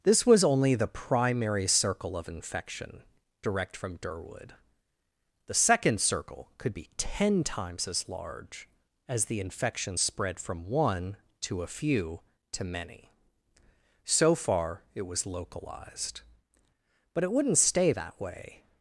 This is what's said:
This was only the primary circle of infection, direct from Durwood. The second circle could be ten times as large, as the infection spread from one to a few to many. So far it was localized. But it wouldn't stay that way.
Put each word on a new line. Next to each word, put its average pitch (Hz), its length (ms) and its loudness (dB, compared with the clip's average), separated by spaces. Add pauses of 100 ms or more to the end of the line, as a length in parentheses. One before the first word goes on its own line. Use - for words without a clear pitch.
This 220 220 6
was 220 180 10
only 135 300 6
the 110 140 2
primary 120 800 0
circle 92 500 0
of 85 100 -6
infection, - 760 -10 (400)
direct 98 340 -2
from 90 200 -8
Durwood. - 560 -10 (920)
The - 80 -8
second 170 480 4
circle 69 560 -2
could 117 160 -4
be - 240 -12
ten 202 460 2
times 87 440 -4
as - 220 -4
large, - 580 -10 (400)
as 120 180 0
the 113 140 -2
infection 95 600 -4
spread - 420 -2
from 85 300 -8
one 101 480 0 (240)
to 90 220 -4
a 82 40 -6
few 95 540 -2 (320)
to - 100 -8
many. 87 480 -10 (920)
So 165 300 4
far 87 480 -2 (120)
it 107 60 -6
was 90 240 -6
localized. - 960 -10 (920)
But 175 120 0
it 180 80 -4
wouldn't 254 240 2
stay 180 340 4
that 87 320 -4
way. - 420 -12 (180)